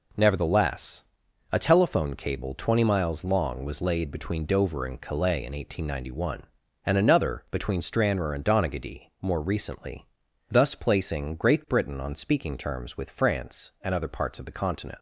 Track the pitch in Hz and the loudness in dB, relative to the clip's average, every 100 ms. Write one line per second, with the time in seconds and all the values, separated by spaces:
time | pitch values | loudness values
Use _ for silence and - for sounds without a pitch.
0 | _ - 107 95 82 101 85 - - - | _ 4 4 4 4 4 4 0 -8 -10
1 | _ _ _ _ _ 92 - 175 180 95 | _ _ _ _ _ -2 6 6 6 0
2 | 73 67 - 67 64 67 - 113 113 101 | -2 -4 -4 -4 -6 -4 0 2 4 2
3 | 85 80 92 95 73 62 69 73 90 85 | 0 -2 0 0 0 -4 -6 -2 0 0
4 | 78 - - 82 78 98 98 73 65 65 | -2 -6 -4 -4 0 2 2 0 -6 -8
5 | - 73 90 78 58 71 - - 76 67 | -6 0 0 0 -4 -8 -8 -6 -4 -4
6 | 64 65 85 64 - _ _ _ - 98 | -6 -4 -4 -6 -12 _ _ _ 0 4
7 | 110 143 73 57 _ 92 - 92 - 117 | 6 4 4 -4 _ -4 -2 -2 0 0
8 | 104 95 78 71 76 107 82 69 69 - | 2 0 -2 -2 2 2 2 -4 -8 -12
9 | - _ 95 85 76 104 - - - - | -18 _ -2 0 0 0 0 -4 -10 -12
10 | - _ _ _ _ 117 139 - - 101 | -16 _ _ _ _ 2 4 0 2 2
11 | - 76 71 80 113 151 - 123 71 69 | 2 -4 -4 0 2 2 2 0 0 -6
12 | 69 71 - 147 78 69 76 65 64 - | -4 -6 0 0 0 -6 -4 -6 -6 -8
13 | - - 131 71 - - - _ 95 90 | -10 0 0 0 -6 -10 -10 _ -2 -2
14 | 78 - 71 - - - 95 80 - - | -2 -4 -4 -4 -10 -4 -4 -2 -8 -12